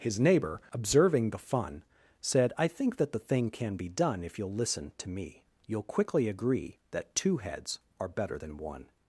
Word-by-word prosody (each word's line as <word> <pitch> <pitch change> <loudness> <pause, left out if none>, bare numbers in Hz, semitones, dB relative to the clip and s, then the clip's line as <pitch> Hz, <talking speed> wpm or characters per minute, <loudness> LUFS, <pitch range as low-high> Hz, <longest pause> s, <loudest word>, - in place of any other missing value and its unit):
His 115 -2 -2
neighbor, 170 +5 +5
observing 120 - +5
the 100 - -9
fun, 70 +1 -3 0.4
Said, 125 -3 +4
"I 160 - +3
think 250 +6 -1
that 150 -2 +1
the 110 -1 -4
thing 125 -4 +2
can 110 -3 -5
be 90 0 -7
done, 105 - +1
If 85 - -10
you'll 100 -3 -5
listen 110 -10 -1
to - - -7
me, 90 -4 -10 0.2
You'll 105 -1 -6
quickly 205 - +3
agree 120 +5 -1
That - - -6
two 190 -2 +3
heads - - -6 0.2
are - - -3
better - - -4
than 75 -1 -11
one. 75 -4 -10
110 Hz, 190 wpm, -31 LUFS, 95-140 Hz, 0.4 s, neighbor